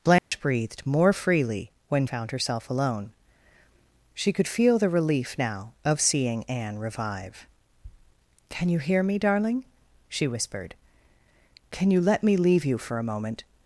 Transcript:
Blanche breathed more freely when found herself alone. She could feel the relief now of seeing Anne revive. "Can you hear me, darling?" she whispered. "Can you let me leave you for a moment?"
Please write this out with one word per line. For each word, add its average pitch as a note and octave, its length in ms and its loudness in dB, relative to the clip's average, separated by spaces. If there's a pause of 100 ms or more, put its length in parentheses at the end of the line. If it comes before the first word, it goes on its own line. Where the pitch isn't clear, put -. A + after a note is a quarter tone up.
Blanche - 360 4
breathed A#2+ 440 -4
more E3 300 4
freely B2 560 0 (200)
when C#3 180 0
found A#2 260 -6
herself B2+ 400 -4
alone. B2 400 -2 (1040)
She - 180 0
could F#3+ 160 0
feel A#3+ 300 4
the G3+ 120 2
relief D#3 480 0
now A2 340 -4 (120)
of D3+ 160 0
seeing A#2+ 440 0
Anne G#2+ 340 -6
revive. G#2+ 720 -8 (1000)
"Can F3+ 200 -4
you E3+ 100 2
hear F#3 240 0
me, G3 160 0
darling?" G#3+ 460 0 (440)
she - 200 -2
whispered. G#2 480 -8 (960)
"Can F#3+ 180 2
you F#3 100 6
let F#3+ 220 2
me G#3 140 4
leave F3+ 280 4
you C3 140 0
for A#2 220 -6
a A2+ 40 -4
moment?" A2 400 -6 (220)